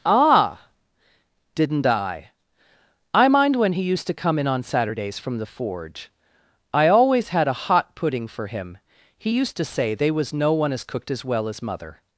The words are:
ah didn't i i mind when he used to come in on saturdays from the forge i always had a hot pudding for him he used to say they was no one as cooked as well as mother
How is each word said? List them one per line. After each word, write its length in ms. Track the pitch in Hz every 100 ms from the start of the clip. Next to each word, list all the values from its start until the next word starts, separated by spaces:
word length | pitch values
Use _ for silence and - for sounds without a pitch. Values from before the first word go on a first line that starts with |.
ah 600 | 165 220 302 226 110 - _ _ _ _ _ _ _ _ _
didn't 320 | - 151 147
i 460 | 131 110 98 82 - _ _ _ _ _ _ _ _
i 140 | 196 262
mind 280 | 277 285
when 180 | 262 208
he 100 | 185
used 240 | 185 185 -
to 60 |
come 260 | 170 175 156
in 80 | 139
on 160 | 131
saturdays 560 | 120 135 113 113 101 -
from 180 | - 120
the 80 |
forge 640 | 107 - 117 90 80 - - _ _ _ _ _ _
i 140 | 147 156
always 420 | 208 262 254 -
had 180 | 175 143
a 60 |
hot 420 | 123 - 180 -
pudding 320 | - 160 127 113
for 200 | - 101
him 300 | 113 90 92 _ _ _ _
he 140 | 220
used 280 | 233 269 -
to 80 |
say 300 | 156 - 117
they 160 | 107 147
was 220 | 156 147
no 200 | 147 151
one 200 | 160 151
as 120 | 131
cooked 260 | - 127 -
as 140 | 127
well 240 | 127 117 110
as 140 | 107
mother 380 | 117 87 80 76 _